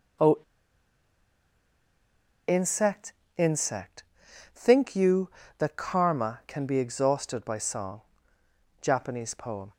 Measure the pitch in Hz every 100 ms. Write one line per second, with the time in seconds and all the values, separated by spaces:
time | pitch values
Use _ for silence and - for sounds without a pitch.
0 | _ _ 156 160 _ _ _ _ _ _
1 | _ _ _ _ _ _ _ _ _ _
2 | _ _ _ _ - 180 180 - 214 -
3 | - _ _ - 165 151 - 104 92 -
4 | _ _ _ - - - - 262 262 190
5 | 185 185 185 - - _ 151 - - 185
6 | 175 147 110 117 - - 135 135 120 -
7 | 135 139 - 117 - 107 - 117 95 104
8 | _ _ _ _ _ _ _ _ - 127
9 | - 123 113 - 123 101 98